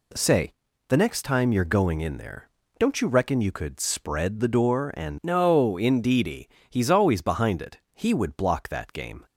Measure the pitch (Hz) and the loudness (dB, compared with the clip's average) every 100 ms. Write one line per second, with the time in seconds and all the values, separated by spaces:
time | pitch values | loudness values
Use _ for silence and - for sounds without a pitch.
0 | _ - - 113 - _ _ _ _ 131 | _ -4 2 2 0 _ _ _ _ 2
1 | 233 - - 131 123 101 85 104 92 80 | 2 -2 -2 0 2 2 2 2 2 0
2 | 80 64 53 - - _ _ _ 262 - | -4 -6 -12 -16 -18 _ _ _ -2 0
3 | 202 123 - 135 101 - 76 67 - - | 2 2 2 0 0 -2 -8 -6 -6 -6
4 | - 76 90 107 120 117 120 123 143 - | -6 -2 -2 0 0 2 2 0 -4 -8
5 | 156 147 170 180 175 160 120 90 117 127 | -8 -8 -2 2 4 4 4 2 2 2
6 | 120 127 85 67 - _ _ 123 120 185 | 2 2 0 -6 -16 _ _ -4 2 4
7 | 196 98 - 85 113 85 - - _ _ | 4 2 0 0 0 0 -6 -16 _ _
8 | 220 190 82 - 95 82 - 69 - - | -2 0 -2 -2 -2 -2 -4 -10 -10 -12
9 | 60 55 - | -12 -14 -20